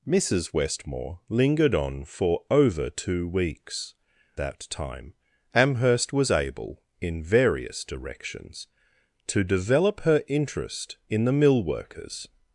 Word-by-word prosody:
Missus 175 - +1
Westmore 75 +8 -4
lingered 140 +7 +3
on 70 0 -3
for 85 - -1
over 140 -3 +4
two 90 -1 -4
weeks, 85 -3 -4 0.4
that - - -7
time - - -9 0.4
Amherst 125 -1 +4
was 140 -2 +2
able, 70 -2 -2 0.2
in 85 -2 -5
various 65 -5 +2
directions, 65 - -11 0.6
to 100 - +1
develop 120 - +2
her 155 -2 +4
interest 145 0 -4
in 110 +1 +1
the 125 - +3
mill 140 -4 +5
workers. 80 - -8
115 Hz, 115 wpm, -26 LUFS, 85-140 Hz, 0.6 s, mill